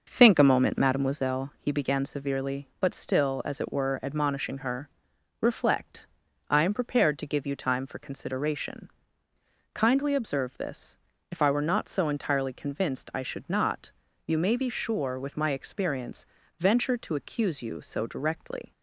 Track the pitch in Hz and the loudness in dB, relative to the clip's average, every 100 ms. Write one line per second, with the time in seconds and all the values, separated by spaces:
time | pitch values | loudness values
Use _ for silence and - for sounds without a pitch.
0 | - - 240 165 139 127 123 - 135 135 | -20 8 8 10 6 6 4 2 2 2
1 | 135 139 131 131 135 _ - 143 139 139 | -2 0 -2 -2 -6 _ -4 -2 0 0
2 | 135 139 139 135 135 139 139 _ 185 - | 0 -4 -4 -2 -4 -6 -10 _ -2 -2
3 | - 180 139 135 - 143 - 139 135 135 | 0 2 2 0 -4 -4 -2 0 0 -2
4 | 139 151 147 139 - 135 131 123 151 _ | -4 0 0 0 -4 -4 -4 -6 -8 _
5 | _ _ _ _ 233 - 220 143 - - | _ _ _ _ 0 2 0 0 -4 -18
6 | - _ _ _ _ 147 170 208 240 254 | -18 _ _ _ _ 2 2 0 0 2
7 | 165 147 143 147 139 139 135 127 135 - | 2 2 -2 -2 -2 -4 0 0 -2 -10
8 | - 139 143 131 151 151 - 50 - _ | -10 -8 -6 -2 -2 -2 -6 -10 -16 _
9 | _ _ _ _ _ _ _ - 226 269 | _ _ _ _ _ _ _ 0 2 4
10 | 285 285 226 143 127 _ 53 - - - | 2 -2 -2 -2 -4 _ -8 -8 -18 -20
11 | _ _ _ - 147 143 151 190 - - | _ _ _ 0 2 2 0 0 -2 -2
12 | 156 147 - 139 135 131 147 143 175 131 | 0 -2 0 0 -2 -6 -8 -2 -2 -2
13 | - - 131 - - 202 131 - - _ | -6 -8 -6 -10 -4 0 0 -2 -12 _
14 | _ _ - 160 180 240 254 - - 214 | _ _ -4 0 2 0 -2 -4 -4 -2
15 | 135 131 139 - 151 139 - - 180 135 | -2 -4 -4 -2 0 -2 -6 -2 -2 0
16 | 120 - - _ _ _ 180 240 - 240 | -4 -10 -18 _ _ _ 2 2 0 -4
17 | - 147 - - 208 147 117 80 - - | -2 -4 -4 -2 -2 -2 -6 -8 -6 -4
18 | 117 131 151 160 - - - _ | -4 -2 -4 -4 -8 -10 -10 _